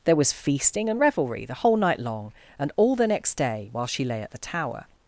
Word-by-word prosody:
There 165 - +6
was 145 -4 +4
feasting 145 - +1
and 220 +4 -2
revelry 135 - +1
the 125 - -10
whole 225 - +4
night 180 - +2
long, 110 -3 -7 0.3
and 145 +1 -3
all 230 +5 +5
the 240 -3 +3
next 210 -1 0
day 110 -9 -3
while 120 +1 -4
she 135 +2 -2
lay 115 -3 -4
at 105 - -12
the - - -14
Tower. - - -6
140 Hz, 235 wpm, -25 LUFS, -, 0.3 s, There